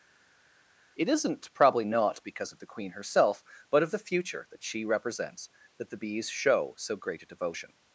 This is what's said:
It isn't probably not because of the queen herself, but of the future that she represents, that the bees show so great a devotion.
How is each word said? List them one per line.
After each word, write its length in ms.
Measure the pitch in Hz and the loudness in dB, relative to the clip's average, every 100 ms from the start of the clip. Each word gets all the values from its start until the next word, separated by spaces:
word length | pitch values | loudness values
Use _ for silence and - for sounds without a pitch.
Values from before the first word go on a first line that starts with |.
| _ _ _ _ _ _ _ _ _ - | _ _ _ _ _ _ _ _ _ -4
It 120 | 175 | 0
isn't 440 | 311 233 139 - | 2 0 -4 -10
probably 320 | - 139 117 107 | 6 6 6 0
not 380 | 113 104 - | 2 2 -2
because 280 | 104 - 101 | -14 -10 -10
of 80 | - | -10
the 60 | - | -16
queen 260 | - 98 | -10 -10
herself, 520 | 101 98 190 120 - - - _ | -10 0 4 4 2 -10 -20 _
but 140 | 147 | 2
of 80 | 160 | 2
the 80 | 202 | -4
future 480 | - 180 180 - - | -2 -4 -4 -10 -14
that 140 | - | -14
she 220 | - 113 107 | -8 -6 0
represents, 640 | 107 123 110 78 - - _ _ _ | 0 0 -6 -8 -10 -20 _ _ _
that 120 | 117 | -12
the 80 | 104 | -8
bees 320 | 107 107 113 | -6 -6 -6
show 440 | - 139 107 69 - | 0 4 4 2 -8
so 180 | - 104 | -8 -6
great 260 | 101 82 | -6 -8
a 40 | - | -12
devotion. 500 | 85 87 82 - _ _ | -6 -6 -6 -14 _ _